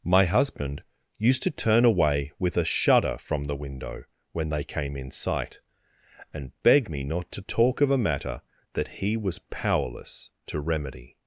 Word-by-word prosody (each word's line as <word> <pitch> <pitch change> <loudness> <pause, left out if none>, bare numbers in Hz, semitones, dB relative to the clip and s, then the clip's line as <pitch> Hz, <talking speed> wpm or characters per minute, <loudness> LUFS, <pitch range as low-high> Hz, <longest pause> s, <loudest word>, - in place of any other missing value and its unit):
My 95 +2 +5
husband 85 - 0 0.3
used 130 +4 +3
to - - +1
turn 115 -3 +4
away 75 - +3
with 90 -3 -1
a - - +3
shudder - - +3
from 75 -2 -3
the 70 0 -3
window 70 -2 -8 0.3
when 80 -2 -3
they 75 -1 -2
came 70 -1 -4
in 65 -1 -7
sight, - - 0 0.7
and 70 -5 -8
beg 135 - +6
me 70 -4 -4
not 85 +6 -4
to 100 - -4
talk 120 +6 +2
of 145 -1 +4
a 135 - +4
matter 85 - -2 0.3
that - - -2
he 105 +3 -2
was 100 -6 -3
powerless - - -3 0.2
to 75 - -4
remedy. 75 -6 -4
80 Hz, 170 wpm, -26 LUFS, 70-110 Hz, 0.7 s, beg